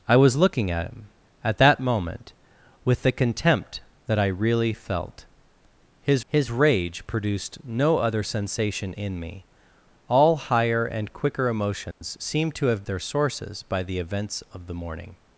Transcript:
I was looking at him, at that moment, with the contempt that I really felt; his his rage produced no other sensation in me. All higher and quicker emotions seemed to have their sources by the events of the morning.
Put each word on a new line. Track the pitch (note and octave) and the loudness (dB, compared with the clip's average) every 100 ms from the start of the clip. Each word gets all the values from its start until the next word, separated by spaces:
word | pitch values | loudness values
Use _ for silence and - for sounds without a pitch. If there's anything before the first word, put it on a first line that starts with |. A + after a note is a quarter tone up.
| - | 6
I | |
was | B2 C3+ | 6 8
looking | B2+ F#3 - G2 | 6 2 2 -2
at | E2+ E2+ | -2 -4
him, | G#2 G#2 _ _ _ | -10 -20 _ _ _
at | A2 G#2+ | -4 6
that | C3+ C#3+ | 6 6
moment, | C3 A2+ E2+ - - _ _ _ - _ | 0 0 -2 -8 -14 _ _ _ -20 _
with | B2+ A#2+ | 0 2
the | C3 | 0
contempt | - A#2+ A2+ E3+ B2 - - - _ - | 2 0 2 2 2 -2 -16 -18 _ -2
that | G#2 | 2
I | G2 | 2
really | F#2 A2 A#2 A#2 | 2 2 2 0
felt; | G#2+ - F2+ F2+ - - _ _ _ _ _ _ _ | -2 -4 -4 -4 -14 -20 _ _ _ _ _ _ _
his | - C3+ - | 0 0 2
his | D3+ B2 | 0 0
rage | A#2 D3+ G#2+ F2 - - | 2 4 4 0 -6 -6
produced | A2+ G#2 G2+ - - | -4 -2 -4 -6 -14
no | C3 A#2 D3 D#3 | -8 0 2 2
other | A2+ G#2+ | 0 -2
sensation | G2+ A2+ G2+ - G#2+ - F#2+ | -4 -4 -4 -2 -2 -2 -8
in | F#2+ G2+ F2+ | -6 -6 -6
me. | E2 F#2 - _ _ _ _ _ _ | -8 -12 -20 _ _ _ _ _ _
All | B2+ D#3 D#3 | 4 4 2
higher | - A#2+ A#2 A#2 A#2 | 0 2 2 0 -2
and | A2 G#2 | -4 -6
quicker | - C#3+ - B2+ | -4 -4 0 -2
emotions | A2 G2+ G2 - - - - | 0 -2 -4 -10 -12 -14 -10
seemed | - D3+ D#3+ | -4 -2 -2
to | - C3+ | 0 0
have | G#2+ G2 | 0 -2
their | F#2+ | -6
sources | - C#3+ C#3+ - - F#2+ | -4 -2 -2 -2 -10 -12
by | - F#2+ | -6 -4
the | F#2 F2+ | -2 -4
events | E2+ G2+ G#2 - - | -2 -4 -4 -10 -12
of | F#2 F2 | -16 -10
the | F2 | -8
morning. | E2+ E2 F2 F2+ _ | -8 -10 -12 -18 _